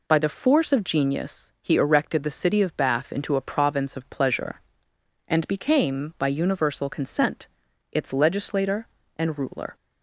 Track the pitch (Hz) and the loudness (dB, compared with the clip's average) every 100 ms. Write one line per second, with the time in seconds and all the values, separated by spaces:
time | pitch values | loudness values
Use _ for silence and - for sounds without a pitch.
0 | _ 156 151 - 254 294 320 254 185 156 | _ 2 2 0 2 4 4 0 2 0
1 | 139 135 - - - _ - 156 147 147 | 0 -2 -6 -12 -20 _ 0 2 4 2
2 | - 151 143 - 175 208 185 - 135 120 | 2 -2 -2 -2 0 2 0 0 0 0
3 | - - 143 139 - - 143 143 135 - | -4 -8 -2 -2 -2 0 2 0 -4 -8
4 | - - 135 - - - _ _ _ _ | -12 -2 0 0 -6 -12 _ _ _ _
5 | _ _ _ 160 - 196 - 311 151 135 | _ _ _ -2 0 -4 2 2 2 -2
6 | 151 _ 139 143 175 190 151 - 143 - | -6 _ -2 0 -2 0 -2 -2 -6 -4
7 | 139 - - - - _ _ _ _ 143 | -4 0 -2 -2 -20 _ _ _ _ -6
8 | - 135 156 190 - 196 196 208 233 _ | -4 2 2 2 -4 -2 -2 -4 -6 _
9 | _ - 165 147 135 - - - _ _ | _ -4 -4 -2 -6 -6 -10 -12 _ _